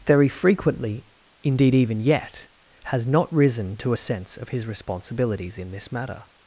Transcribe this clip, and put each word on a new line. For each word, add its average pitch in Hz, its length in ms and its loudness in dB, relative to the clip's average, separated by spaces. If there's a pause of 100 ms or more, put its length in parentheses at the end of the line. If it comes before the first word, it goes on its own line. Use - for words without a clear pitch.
Very 143 220 6
frequently, 131 760 0 (380)
indeed, 131 320 4
even 113 240 2
yet, - 480 -2 (380)
has 120 200 -2
not 147 260 2
risen 117 460 2
to 120 160 -2
a 120 40 4
sense 98 420 -4
of - 140 -14
his 117 160 -6
responsibilities 101 920 -4
in 92 120 -10
this 98 200 -12
matter. 117 340 -8 (240)